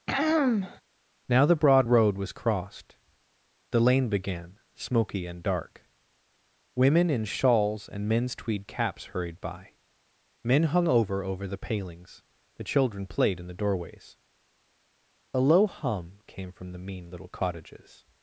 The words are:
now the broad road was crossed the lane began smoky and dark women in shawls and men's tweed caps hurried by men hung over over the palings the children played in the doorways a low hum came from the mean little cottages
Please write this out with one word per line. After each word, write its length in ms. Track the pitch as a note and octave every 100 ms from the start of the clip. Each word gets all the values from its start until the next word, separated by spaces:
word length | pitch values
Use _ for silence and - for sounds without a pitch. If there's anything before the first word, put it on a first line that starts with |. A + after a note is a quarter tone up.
| - C4 D#4 D#4+ C4+ A3 F#3 - _ _ _ _ -
now 160 | B2
the 120 | D3 E3
broad 320 | C#3+ C3 A#2
road 320 | A#2+ G#2+ G2
was 160 | G2
crossed 640 | - A#2 G2+ F#2 - - _ _ _ _ _ _ _ _
the 100 | A#2
lane 300 | A#2+ C3 B2
began 500 | G2+ F#2+ F2 E2+ F#2+ _
smoky 520 | - - A#2+ A2 G2 F2
and 160 | F2
dark 440 | G2 F2+ - - _ _ _ _ _ _ _ _ _ -
women 340 | C3 D#3+ F3
in 140 | B2+
shawls 640 | G#2+ - C3 A#2 G#2 G#2+ -
and 220 | G2+ G#2
men's 260 | A2+ B2 -
tweed 320 | - G#2 G2+
caps 380 | - A2+ - -
hurried 340 | F#2+ E2+ E2
by 360 | E2+ F2+ F#2+ _ _ _ _ _ _ _
men 200 | A#2 C3+
hung 220 | D#3+ F3 E3+
over 380 | B2 G2 G2
over 240 | F#2 F#2 G2
the 80 | F#2+
palings 680 | - G#2+ F#2 E2+ F2 - _ _ _ -
the 80 |
children 420 | - C#3+ C3 G2 G2
played 340 | - A#2+ F2+
in 80 | F2
the 120 | F2+
doorways 580 | G#2 F#2+ E2+ - - _ _ _ _ _ _ _ _ _ _ _ _
a 60 | C3
low 260 | C3 F3 G#3
hum 540 | - C3+ G2+ E2+ G2+ -
came 260 | - F#2
from 220 | - F#2
the 100 | F2+
mean 260 | F#2 F#2 F2
little 200 | F2 F#2
cottages 720 | - F#2 F2 - - - - _ _